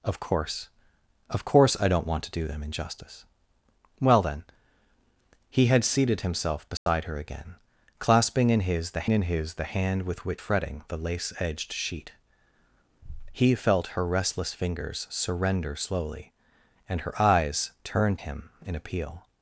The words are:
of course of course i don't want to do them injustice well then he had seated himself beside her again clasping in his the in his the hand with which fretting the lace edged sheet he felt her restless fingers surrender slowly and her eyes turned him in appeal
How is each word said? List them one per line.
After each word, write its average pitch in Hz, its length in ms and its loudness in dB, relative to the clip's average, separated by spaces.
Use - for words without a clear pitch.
of - 160 -2
course - 500 -2
of - 160 -4
course 139 340 6
i 101 80 2
don't 85 200 4
want 80 160 -2
to - 160 -8
do 80 80 -2
them 76 160 -6
injustice - 640 -10
well 131 240 6
then 76 220 -4
he 127 180 4
had 123 160 4
seated 123 380 0
himself 85 480 -2
beside 82 360 -2
her 76 140 -6
again - 380 -12
clasping 117 500 4
in 113 120 4
his 87 300 -2
the - 200 -4
in 107 120 4
his 80 320 -2
the - 160 -6
hand 95 320 0
with 90 220 -6
which 85 160 -4
fretting - 540 -4
the 85 80 -6
lace 85 420 -4
edged 80 340 -4
sheet - 400 -8
he 127 220 4
felt 95 420 0
her 90 80 0
restless 90 480 -2
fingers 85 560 -6
surrender 90 680 -2
slowly 80 600 -6
and 90 140 -2
her - 180 -8
eyes 87 520 2
turned 101 360 0
him 73 340 -12
in 87 140 -8
appeal 82 520 -8